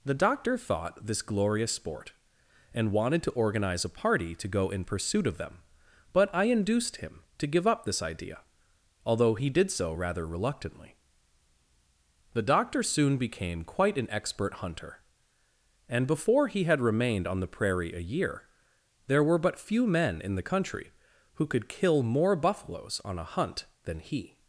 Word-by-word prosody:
The 140 -2 0
Doctor 255 - +2
thought 240 - -5
this 110 -1 -1
glorious 105 +2 0
sport, - - -6 0.6
and 110 -3 0
wanted 120 +11 +2
to - - -1
organize 105 -6 0
a - - -5
party 85 -1 0
to 95 - -7
go 95 -1 0
in 100 -2 -4
pursuit 100 - 0
of - - -3
them, - - -10 0.5
but 195 +1 +5
I 190 +3 +3
induced 235 +1 +2
him - - -13
to - - -2
give 175 +6 +2
up 230 -1 +3
this - - 0
idea, - - -8 0.6
although 115 0 +4
he 140 +5 -1
did 185 +6 +4
so 175 - -2
rather 90 0 -4
reluctantly. 95 - -6 1.4
The - - 0
Doctor 285 - +3
soon 145 - +3
became 95 -9 -4
quite 190 - +1
an 120 - -2
expert 105 -1 -3
hunter, 90 -5 -11 0.8
and 120 +2 0
before 220 - +4
he 200 -2 -1
had 160 -4 +4
remained 115 -5 +1
on 95 +1 -2
the 95 - -3
prairie 90 -4 -1
a 85 - -8
year 85 - -3 0.6
there 145 +2 +5
were 170 +3 +5
but 180 +2 +1
few 235 +3 +1
men 165 - +2
in 95 +1 -4
the 90 - -3
country 190 - -3 0.4
who - - -1
could - - -2
kill 160 -8 +3
more 155 - +3
buffaloes 175 +6 -2
on - - -7
a - - -7
hunt - - -3 0.2
than 85 -2 -7
he. 80 - -8
120 Hz, 170 wpm, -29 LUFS, -, 1.4 s, but